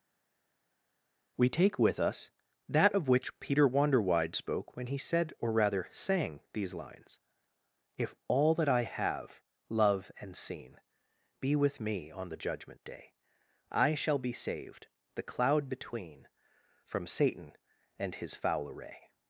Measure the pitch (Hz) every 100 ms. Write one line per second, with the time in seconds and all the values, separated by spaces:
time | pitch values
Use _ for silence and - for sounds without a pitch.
0 | _ _ _ _ _ _ _ _ _ _
1 | _ _ _ - 127 - 196 - 107 92
2 | 87 - - _ _ _ - 143 196 202
3 | 135 123 - _ - 139 139 131 147 131
4 | 95 85 82 - - 80 - - 123 139
5 | - 165 160 - 117 110 104 98 - -
6 | - 190 104 71 _ 110 92 90 76 -
7 | - - _ _ _ _ _ _ _ -
8 | 117 - - 131 156 165 147 123 117 -
9 | 95 71 57 - _ _ _ 110 104 98
10 | 92 - 101 90 - 82 65 - _ _
11 | _ _ _ _ 131 147 143 - 110 101
12 | 78 92 90 80 90 73 - - - 64
13 | - _ _ _ _ _ _ - 135 156
14 | - 143 127 - - 80 69 - - _
15 | _ - - - 127 151 135 127 - 117
16 | 87 69 - _ _ _ _ _ _ 104
17 | 87 - 143 - 76 _ _ _ _ _
18 | 98 90 82 - 95 82 71 67 60 -
19 | _ _